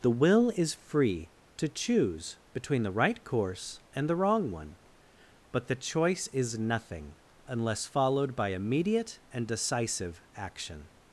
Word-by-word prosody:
The 125 Hz, -, +5 dB
will 190 Hz, -, +7 dB
is 165 Hz, -4 st, +2 dB
free 95 Hz, -, 0 dB, 0.3 s
to 160 Hz, -, -1 dB
choose 140 Hz, -, 0 dB
between 135 Hz, -5 st, -1 dB
the 100 Hz, -, -2 dB
right 225 Hz, -, +2 dB
course 95 Hz, -7 st, -3 dB
and 140 Hz, +3 st, -1 dB
the 170 Hz, -, +3 dB
wrong 200 Hz, +3 st, +3 dB
one, 75 Hz, -4 st, -11 dB, 0.7 s
but -, -, -2 dB
the 130 Hz, -, 0 dB
choice 165 Hz, +8 st, +1 dB
is 125 Hz, -4 st, -1 dB
nothing 110 Hz, -10 st, -4 dB, 0.3 s
unless 115 Hz, -4 st, -2 dB
followed 135 Hz, -1 st, +2 dB
by 120 Hz, -5 st, -1 dB
immediate 160 Hz, -, 0 dB
and 120 Hz, -2 st, -3 dB
decisive 110 Hz, -6 st, -1 dB, 0.2 s
action. 75 Hz, 0 st, -10 dB
125 Hz, 140 wpm, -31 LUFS, 100-160 Hz, 0.7 s, will